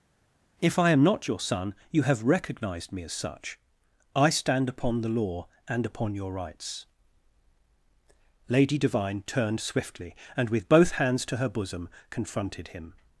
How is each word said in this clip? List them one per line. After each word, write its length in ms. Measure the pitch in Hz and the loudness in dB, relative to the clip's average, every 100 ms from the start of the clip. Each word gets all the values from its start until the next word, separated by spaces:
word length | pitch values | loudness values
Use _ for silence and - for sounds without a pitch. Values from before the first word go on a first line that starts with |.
| _ _ _ _ _ _ | _ _ _ _ _ _
If 180 | 170 175 | 0 4
I 120 | 170 | 6
am 140 | 143 | 8
not 240 | 156 - - | 6 4 -2
your 140 | 101 | -4
son 340 | - 95 98 - _ | -2 -4 -4 -10 _
you 120 | 160 | 0
have 200 | 135 123 | 2 2
recognized 680 | 113 180 - 135 104 85 - | 2 2 0 -8 -6 -6 -8
me 100 | 92 | -10
as 100 | 82 | -8
such. 460 | - 82 - - - _ _ _ _ _ | -8 -8 -8 -14 -16 _ _ _ _ _
I 160 | 135 151 | 2 2
stand 380 | - - 131 127 | 2 0 0 0
upon 320 | - 123 117 | -2 -2 0
the 80 | 113 | 0
law 400 | 113 101 87 - _ - | -2 -2 -6 -10 _ -6
and 160 | 120 | -4
upon 300 | 113 - 113 | -4 -4 -4
your 180 | 101 95 | -4 -6
rights." 540 | 92 85 - - - - _ _ _ _ _ _ _ _ _ _ _ _ _ _ _ - | -6 -8 -10 -12 -12 -16 _ _ _ _ _ _ _ _ _ _ _ _ _ _ _ 0
Lady 300 | 123 139 147 | 4 4 4
Devine 440 | 139 110 98 101 | 2 2 0 -4
turned 380 | - 135 110 110 | -4 -2 -2 -2
swiftly, 540 | - 131 - - 87 - - - | -2 -4 -6 -12 -14 -16 -10 -4
and 120 | 120 | 0
with 200 | 113 - | -2 6
both 240 | 156 175 | 6 6
hands 340 | - 131 127 - | 2 0 0 -2
to 120 | 117 | -4
her 100 | 131 | -4
bosom, 400 | 110 98 90 87 - _ | -4 -6 -8 -12 -16 _
confronted 580 | - 104 - 98 - 82 | -8 -6 -6 -6 -8 -14
him. 260 | 87 82 - _ _ | -14 -16 -20 _ _